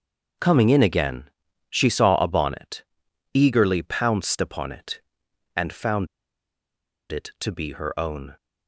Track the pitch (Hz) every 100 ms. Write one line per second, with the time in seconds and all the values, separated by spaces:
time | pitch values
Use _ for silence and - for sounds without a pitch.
0 | _ _ _ _ 175 156 110 143 104 87
1 | 69 64 69 _ _ _ _ - 127 -
2 | 107 90 87 87 71 - - - _ _
3 | _ _ _ 135 143 117 98 90 80 -
4 | 120 107 - - 90 - 67 60 - -
5 | _ _ _ _ _ - 87 - 113 104
6 | 92 _ _ _ _ _ _ _ _ _
7 | _ 76 - _ 110 85 76 71 76 -
8 | 82 73 69 - _ _